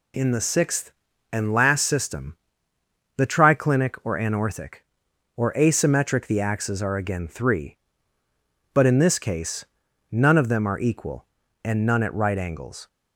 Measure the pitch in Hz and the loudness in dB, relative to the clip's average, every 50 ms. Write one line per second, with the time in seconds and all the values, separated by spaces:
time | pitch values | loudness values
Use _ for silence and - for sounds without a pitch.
0 | _ _ - 135 135 131 123 113 - - - 170 170 - - - - - _ _ | _ _ -6 -2 0 0 0 0 -2 0 0 0 0 0 -2 -6 -6 -10 _ _
1 | _ _ _ _ _ _ - 113 107 107 107 117 127 139 147 139 - - 151 135 | _ _ _ _ _ _ -4 -4 -2 0 2 4 4 4 4 2 0 0 -2 -2
2 | - - - 73 67 73 - _ _ _ _ _ _ _ _ _ _ _ _ _ | -4 -6 -8 -10 -10 -12 -16 _ _ _ _ _ _ _ _ _ _ _ _ _
3 | _ _ _ - 135 - - - 156 151 156 - - 151 139 131 131 123 - - | _ _ _ -2 -2 -2 2 4 4 4 4 2 0 0 0 0 0 -2 -6 -8
4 | _ 117 101 78 113 107 107 104 107 107 - - 76 - - - _ _ _ _ | _ -6 -4 -4 -2 -2 -2 -2 -2 -4 -4 -8 -12 -14 -16 -20 _ _ _ _
5 | _ _ _ _ _ _ _ - 120 113 - 135 151 160 151 - - 151 139 139 | _ _ _ _ _ _ _ -2 -2 -2 2 2 2 4 4 2 2 2 2 2
6 | 139 - - 123 - - 110 101 101 104 104 101 - - 101 92 104 98 98 98 | 0 0 -2 -2 0 0 -2 0 0 0 -2 -4 -4 -6 -4 -4 -2 -2 -2 -4
7 | 95 98 95 87 87 80 - - 117 127 110 82 71 - _ _ _ _ _ _ | -4 -4 -4 -6 -6 -8 -8 -2 0 0 0 0 -4 -10 _ _ _ _ _ _
8 | _ _ _ _ _ _ _ _ _ _ _ _ _ _ _ 139 131 127 127 131 | _ _ _ _ _ _ _ _ _ _ _ _ _ _ _ 4 4 6 6 6
9 | 160 180 - - - 113 90 82 80 - - - - _ _ _ _ _ _ _ | 4 4 2 0 -4 -6 -6 -4 -6 -8 -10 -12 -14 _ _ _ _ _ _ _
10 | _ _ 107 113 131 147 160 160 131 113 117 110 107 101 98 - 110 120 107 - | _ _ 0 2 4 4 4 4 2 2 0 0 0 -2 -2 0 -2 -2 -2 -2
11 | - 78 67 62 _ _ _ _ _ _ _ _ - 113 113 107 107 113 117 113 | -8 -10 -10 -10 _ _ _ _ _ _ _ _ -6 -2 -2 0 2 2 2 2
12 | 110 95 - 104 107 104 101 95 90 87 80 71 65 60 - - - _ _ _ | 0 -2 -2 0 0 0 0 -2 -4 -6 -8 -10 -12 -14 -16 -18 -20 _ _ _
13 | _ _ _ | _ _ _